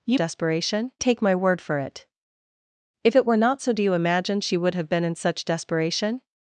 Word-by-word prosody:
"You 250 +2 +2
desperation 170 +6 -1
take 240 -2 0
my 195 -3 +4
word 185 -1 +1
for 150 -3 -3
it. - - -9 1.0
If 230 - +5
it 260 -2 +6
were 235 -1 +4
not 245 +5 +3
so, 250 - 0
do 215 -2 -1
you 195 -2 +2
imagine 180 +4 0
she 190 - -1
would 180 +1 0
have 170 -3 -4
been 170 0 0
in 170 0 -2
such 170 0 -3
desperation? 170 +8 -2
185 Hz, 205 wpm, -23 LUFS, 170-230 Hz, 1.0 s, it